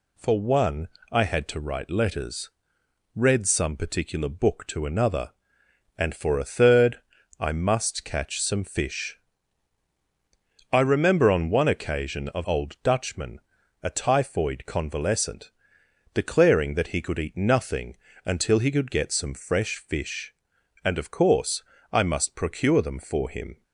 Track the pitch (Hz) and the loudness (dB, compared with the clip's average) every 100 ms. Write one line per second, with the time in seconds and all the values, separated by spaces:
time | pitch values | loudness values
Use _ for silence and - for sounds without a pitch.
0 | _ _ - 110 107 139 101 73 87 _ | _ _ -2 0 2 2 2 -2 -8 _
1 | _ 120 101 82 76 78 73 67 - 95 | _ 0 2 -2 -4 -8 -6 -6 -4 0
2 | 110 82 62 - - _ _ _ _ _ | 0 -2 -8 -10 -14 _ _ _ _ _
3 | _ 110 127 131 98 - 80 76 82 - | _ 2 4 4 2 0 -2 -2 -4 -4
4 | 78 80 73 76 - - - 82 73 90 | -4 -4 -4 2 0 0 -10 -6 -4 0
5 | 117 78 62 _ _ _ _ _ _ - | 0 -2 -6 _ _ _ _ _ _ -4
6 | 82 - 80 71 69 - 123 120 120 - | -4 -2 0 0 -2 4 6 8 4 0
7 | _ _ _ - 76 80 92 110 - - | _ _ _ -6 -4 0 0 0 -2 -8
8 | - 73 67 - - 101 95 - 71 - | -6 -6 -4 -6 -4 -4 -4 -4 -4 -6
9 | - - _ _ _ _ _ _ _ _ | -10 -12 _ _ _ _ _ _ _ _
10 | _ _ _ _ _ _ _ 127 135 139 | _ _ _ _ _ _ _ 2 4 4
11 | 170 185 113 90 82 110 151 - - 73 | 4 6 6 4 2 2 2 0 -2 -4
12 | 69 73 69 90 85 78 71 - - 127 | -4 -6 -6 -6 -2 -2 -2 -2 0 0
13 | - - 65 57 _ _ _ _ - - | -4 -10 -12 -12 _ _ _ _ -6 -4
14 | - 135 131 - 76 67 - 90 78 73 | 2 2 0 -2 -2 -4 -6 -4 -2 -2
15 | 78 110 - 55 - _ _ _ _ _ | 0 0 -4 -8 -18 _ _ _ _ _
16 | _ - - - 175 92 71 73 82 90 | _ -4 0 4 6 6 2 -2 -2 -4
17 | - 85 78 - 101 127 - 69 60 - | -2 -4 -4 -2 2 2 0 -8 -8 -18
18 | _ - - 90 - 110 131 143 131 80 | _ -12 -6 -4 2 2 4 0 -2 -2
19 | - - 71 67 - 90 87 - _ 78 | -2 -4 -6 -10 -2 -2 -2 -8 _ -6
20 | 71 - - _ _ _ _ _ 95 82 | -4 -10 -12 _ _ _ _ _ -4 -2
21 | - - 180 - - - _ _ _ - | -6 0 4 4 0 -8 _ _ _ 0
22 | 92 73 - - 87 - 127 160 76 65 | 0 0 -4 -4 -6 0 2 2 0 -8
23 | - 78 64 60 60 - _ | -6 -4 -4 -8 -12 -16 _